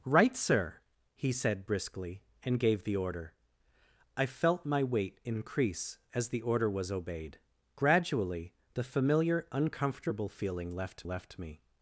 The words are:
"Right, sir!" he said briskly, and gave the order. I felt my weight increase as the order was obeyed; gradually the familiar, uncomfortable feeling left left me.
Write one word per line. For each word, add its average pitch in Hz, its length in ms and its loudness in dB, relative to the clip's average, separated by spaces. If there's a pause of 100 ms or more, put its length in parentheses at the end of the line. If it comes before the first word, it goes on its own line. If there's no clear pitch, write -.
"Right, 180 300 6
sir!" 95 400 2 (400)
he 135 160 -2
said 104 340 -2
briskly, 95 580 -4 (200)
and 123 160 0
gave 110 240 4
the 104 120 0
order. 85 380 -4 (840)
I 135 80 2
felt 170 400 0
my 143 180 2
weight 120 400 0
increase 110 720 -2 (160)
as 120 160 -2
the 117 120 -2
order 117 280 2
was 95 220 -2
obeyed; 85 480 -6 (360)
gradually 120 760 2 (200)
the 123 100 -4
familiar, 160 680 2
uncomfortable 135 760 -2
feeling 87 460 -4
left 92 320 -8
left 90 320 -8
me. 78 240 -12 (180)